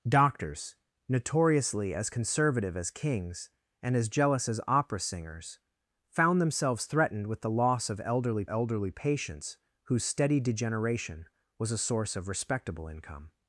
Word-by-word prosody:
Doctors, 120 - +3 0.3
notoriously 130 - +2
as 105 +1 -2
conservative 120 - +1
as 90 -1 -2
kings 95 -13 -5 0.3
and 125 0 +1
as 115 -2 +2
jealous 140 +1 +2
as 115 0 -2
opera 125 -6 +2
singers, 80 -3 -7 0.5
found 170 +2 +4
themselves 135 -7 +1
threatened 145 -10 +1
with 110 0 -6
the 110 - -2
loss 120 +1 +2
of 110 -2 -5
elderly 115 -3 0
elderly 110 -4 -2
patients 130 - -4 0.3
whose 120 -4 0
steady 145 0 +3
degeneration 115 - -2 0.3
was 110 +1 -3
a 115 - -2
source 110 -1 0
of 100 0 -7
respectable 95 - -4
income. 80 -1 -15
115 Hz, 140 wpm, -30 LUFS, 100-130 Hz, 0.5 s, found